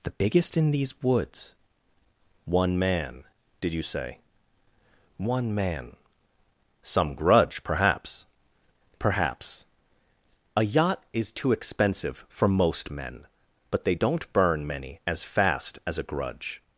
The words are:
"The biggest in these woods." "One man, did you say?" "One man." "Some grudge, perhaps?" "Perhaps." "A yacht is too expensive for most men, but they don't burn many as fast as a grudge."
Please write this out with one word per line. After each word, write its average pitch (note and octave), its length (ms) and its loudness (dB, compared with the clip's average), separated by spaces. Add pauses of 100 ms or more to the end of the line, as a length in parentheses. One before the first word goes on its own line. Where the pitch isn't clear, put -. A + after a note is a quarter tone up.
"The - 80 -6
biggest - 460 2
in D#3 140 4
these C#3 320 -2
woods." B2 520 -2 (880)
"One F2+ 340 2
man, D#2+ 440 -2 (360)
did E2+ 140 -2
you D#2+ 100 -4
say?" B1+ 340 -6 (1000)
"One A#2 360 -2
man." F2 420 -4 (840)
"Some D#2+ 320 0
grudge, E2+ 500 4
perhaps?" - 640 -2 (720)
"Perhaps." F#2+ 680 -2 (920)
"A A2 80 4
yacht D#3 400 2 (100)
is A2 180 -2
too - 200 0
expensive - 760 0
for - 200 2
most F#2 420 2
men, C2 380 -12 (420)
but - 160 -4
they F#2 100 2
don't C3 400 -2
burn E2+ 320 2
many C#2 400 -10
as E2 180 -2
fast - 640 0
as D#2+ 120 -4
a D2+ 60 -4
grudge." - 600 -8 (140)